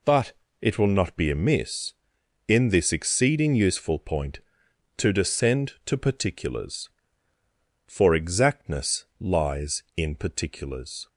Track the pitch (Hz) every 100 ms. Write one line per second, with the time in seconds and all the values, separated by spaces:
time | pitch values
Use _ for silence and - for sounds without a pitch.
0 | - 143 117 _ _ _ 113 - 101 98
1 | 90 - 78 71 113 120 - - - _
2 | _ _ _ _ - 110 127 92 - -
3 | - - 127 151 151 127 98 - - 78
4 | - 76 71 - _ _ _ _ _ -
5 | 110 98 90 - 117 135 139 - - 139
6 | 135 - 101 - 71 58 50 - - _
7 | _ _ _ _ _ _ _ _ _ -
8 | 98 82 80 90 139 - - 73 - -
9 | _ _ 95 87 73 71 73 - _ -
10 | 78 73 90 - 82 - 71 65 64 -
11 | -